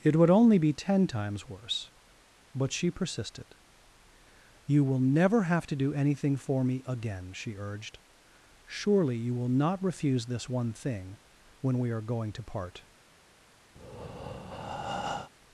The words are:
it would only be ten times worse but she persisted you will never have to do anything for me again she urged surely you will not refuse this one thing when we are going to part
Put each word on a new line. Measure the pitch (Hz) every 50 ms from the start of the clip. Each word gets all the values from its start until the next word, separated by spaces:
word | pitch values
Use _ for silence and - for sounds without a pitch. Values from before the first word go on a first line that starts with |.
| -
it | 151 143
would | 160 170 165
only | 180 214 240 233 214
be | 185 156 151 143
ten | - - - 196 190 190
times | 175 - 107 104 104 101 101 -
worse | - 98 90 - - - - - - _ - _ - - - _ _ _ _ _ - -
but | 131 135 131
she | - - - 175
persisted | - - 190 - - - 113 - - - 131 _ - - - _ - - - - - - - - - - - - - - - - - - -
you | - 139 147 143
will | 131 135 127
never | 131 131 139 160 180 190 220 240 190
have | 165 175 165 -
to | - 156
do | 135 135 139 151
anything | 143 139 143 143 135 - 143 139
for | 131 - - 135 131 127
me | 127 127 131 -
again | - 127 117 110 113 98 90 90 92 95
she | - - 120 104
urged | 98 101 101 104 104 110 - - - _ _ _ _ _ - - - - - - - _
surely | - - - - 208 208 196 170 131 120
you | 117 117 120 123
will | 123 120 123
not | 123 131 143 165 196 185 190
refuse | 185 - - - 143 131 123 113
this | 120 123 110 -
one | - 123 123 120 117
thing | 110 - - 147 120 98 90 92 104 - - - - - - - - -
when | - 131 127 123
we | 123 120
are | 113 113
going | 110 107 123 113 110 107 -
to | - 107
part | - - 110 90 90 - - - - - _ _ _ _ _ _ _ _ _ _ _ _ _ _ _ _ - - - - - - - - - - - - - - - - - - - - - - - - - - - - - - - - _ - _